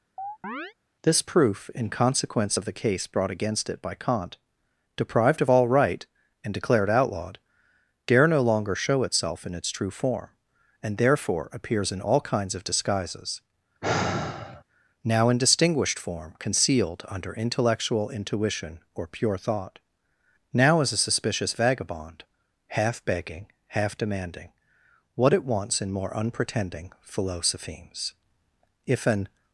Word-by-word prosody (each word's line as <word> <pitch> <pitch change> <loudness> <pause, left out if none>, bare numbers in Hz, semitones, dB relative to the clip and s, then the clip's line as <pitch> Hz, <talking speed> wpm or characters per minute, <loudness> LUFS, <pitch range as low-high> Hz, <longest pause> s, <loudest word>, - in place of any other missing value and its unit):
This 160 0 +5
proof, 100 -3 +2
in 115 -4 -4
consequence 120 -3 +1
of - - -3
the - - -6
case - - -2
brought 95 0 -1
against 105 +2 -2
it - - -7
by - - -7
Kant, - - -3 0.6
deprived 155 0 +2
of 145 -4 +3
all 125 -1 +7
right 135 +3 +2 0.4
and 100 - -6
declared 105 -1 +2
outlawed, 130 +5 +1 0.7
dare 125 +5 +8
no 155 -4 +4
longer 110 -5 +1
show 135 +4 +1
itself - - 0
in 90 - -8
its 85 - -3
true 100 -2 -5
form, - - -3 0.5
and 105 -2 -5
therefore 130 +5 +2
appears 105 -6 -2
in 95 -1 -7
all 140 +7 +3
kinds 100 -8 -3
of 95 - -10
disguises, 95 -4 -2 1.7
now 115 +1 +4
in 125 - +4
distinguished 145 +5 +5
form, 85 -1 -10
concealed 105 - +2
under 95 -3 -9
intellectual 115 -2 0
intuition 100 -5 -4
or - - -7
pure 100 -3 -2
thought; 100 0 -5 0.8
now 155 +6 +7
as 130 -4 +2
a 105 - -4
suspicious - - +2
vagabond, 85 -10 -2 0.4
half 110 +2 -2
begging, 90 +2 -5
half 105 -1 -2
demanding 95 -6 -6 0.6
what 130 +7 +5
it 185 - +1
wants 105 -4 -1
in 95 -1 -5
more 95 +1 -5
unpretending 110 -5 -4
philosophemes. 90 -4 -3 0.7
If - - 0
an 105 -5 +1
110 Hz, 130 wpm, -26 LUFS, 95-125 Hz, 1.7 s, dare